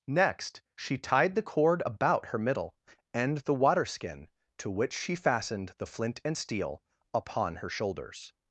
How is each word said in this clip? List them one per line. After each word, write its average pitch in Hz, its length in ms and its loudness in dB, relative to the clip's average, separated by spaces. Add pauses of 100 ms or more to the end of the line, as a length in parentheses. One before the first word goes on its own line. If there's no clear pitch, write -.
Next 151 540 0 (140)
she - 220 -4
tied 156 380 4
the 214 80 2
cord 170 420 4
about 131 420 2
her - 120 -4
middle, 110 380 -2 (360)
and 131 260 0
the 147 160 0
water 139 300 4
skin, 76 440 -8 (300)
to 113 120 -6
which 104 220 0
she - 240 -4
fastened 110 600 -2
the 98 80 -6
flint 117 380 -4
and 156 140 -2
steel, 82 460 -4 (300)
upon 101 440 -2
her 95 120 -8
shoulders. 87 640 -6 (180)